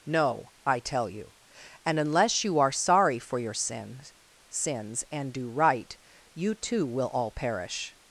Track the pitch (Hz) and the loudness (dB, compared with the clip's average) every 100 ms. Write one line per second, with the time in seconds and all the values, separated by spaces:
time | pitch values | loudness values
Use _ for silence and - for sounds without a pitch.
0 | - 160 143 113 - _ - 127 - 131 | 0 2 2 0 -10 _ 0 0 0 -2
1 | 107 104 98 _ _ - - - 165 156 | -2 -6 -14 _ _ -20 -20 -6 -2 0
2 | 151 160 226 - 214 156 135 - - 180 | 2 4 4 2 0 4 4 2 4 6
3 | 185 117 - 127 113 107 - 117 104 127 | 6 0 -4 -4 -4 -4 -4 -6 -10 -14
4 | - _ _ _ _ - 165 123 107 117 | -18 _ _ _ _ -6 -4 -4 -6 -8
5 | - 151 139 127 120 120 160 127 - - | -6 -6 -6 -6 -6 4 4 4 -4 -18
6 | - - - - 196 214 - 233 139 123 | -20 -20 -18 -4 -4 -2 -2 0 0 0
7 | 123 127 113 - 123 104 90 - - - | 0 0 -2 -2 -4 -2 -4 -8 -10 -14
8 | _ | _